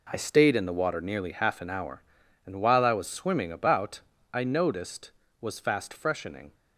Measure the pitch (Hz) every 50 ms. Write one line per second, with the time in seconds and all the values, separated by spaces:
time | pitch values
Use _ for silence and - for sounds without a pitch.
0 | _ - - - - - - 151 151 147 127 110 95 90 87 87 90 90 87 82
1 | 85 95 104 104 92 85 - - 110 110 - - 90 87 95 95 87 69 65 -
2 | _ _ _ _ _ _ _ _ _ 92 95 98 101 117 123 127 123 120 117 101
3 | 85 - - - - 185 190 147 95 85 82 73 - 160 156 98 101 - - -
4 | _ _ _ _ _ _ - 123 127 127 131 160 180 165 104 90 87 - - -
5 | - - _ _ _ _ _ _ - 110 - - _ 117 104 98 - - - -
6 | - 156 151 - - 92 73 65 69 73 _ _ _ _ _